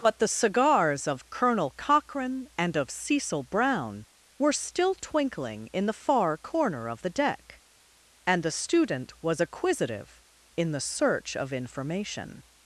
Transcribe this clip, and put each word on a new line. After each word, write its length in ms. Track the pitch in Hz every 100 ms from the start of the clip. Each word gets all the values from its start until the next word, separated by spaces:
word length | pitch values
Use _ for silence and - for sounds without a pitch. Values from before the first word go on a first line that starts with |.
But 160 | 220 -
the 100 | 214
cigars 800 | - 220 214 285 262 160 143 -
of 220 | 135 -
Colonel 460 | - 247 220 143 -
Cochrane 720 | - 294 - 277 254 262 247 -
and 180 | 175
of 140 | 156 131
Cecil 540 | - - 285 - 156
Brown 640 | 131 196 262 226 117 104 107 _ _ _
were 120 | 294
still 440 | - - - 370
twinkling 760 | 381 - 311 277 - 123 107 110
in 120 | 185
the 80 | 202
far 440 | 208 - 262 175 151
corner 520 | - 330 269 139 117
of 140 | 117
the 100 | 180
deck, 500 | 220 285 135 - - _ _ _ _ _ _
and 200 | - 185
the 80 | 160
student 600 | - - 339 294 131 135 -
was 220 | 165 160
acquisitive 800 | - - 370 339 139 104 - - _ _ _
in 160 | - 165
the 100 | 143
search 540 | - - 285 165 -
of 160 | - 135
information. 920 | 131 123 - 135 180 208 - 87 - - _